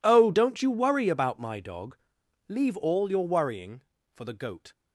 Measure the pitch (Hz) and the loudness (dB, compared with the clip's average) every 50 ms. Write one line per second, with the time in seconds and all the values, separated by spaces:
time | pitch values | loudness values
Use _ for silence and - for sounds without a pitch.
0 | - 214 233 233 226 220 165 208 233 262 240 - 262 262 240 220 247 269 285 277 | 6 8 8 8 8 6 4 2 2 2 0 -2 -2 -2 0 0 0 0 0 0
1 | 247 185 165 135 135 127 113 - 117 113 110 104 92 101 87 87 95 123 - _ | 0 0 0 0 -2 -2 -2 -6 -8 -10 -10 -10 -10 -12 -12 -10 -12 -12 -16 _
2 | _ _ _ _ _ _ _ _ _ - 202 247 277 262 190 - - 160 170 190 | _ _ _ _ _ _ _ _ _ -10 -4 -2 -2 -2 -2 -2 -2 -2 0 0
3 | 202 196 190 190 180 170 180 170 151 131 110 95 90 95 113 127 _ _ _ _ | -2 -2 -2 -2 -2 0 0 0 0 -2 -4 -8 -12 -14 -16 -18 _ _ _ _
4 | _ _ _ - 123 117 117 98 135 117 113 110 _ - _ _ _ _ | _ _ _ -14 -14 -14 -12 -10 -10 -10 -10 -12 _ -20 _ _ _ _